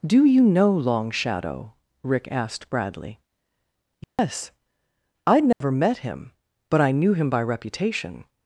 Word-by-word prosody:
"Do 245 - +5
you 260 -2 +7
know 200 -3 +5
Long 120 - -1
Shadow?" 90 -2 -5 0.3
Rick 130 -1 -3
asked 120 -4 -6
Bradley. - - -6 0.8
"Yes. - - -5 0.8
I'd 295 0 +6
never 230 - +1
met 210 - +1
him, - - -11 0.4
but 155 -1 +4
I 140 -2 +3
knew 165 +10 +2
him 155 -7 -1
by 120 -2 0
reputation." 120 - -5
145 Hz, 135 wpm, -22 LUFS, -, 0.8 s, you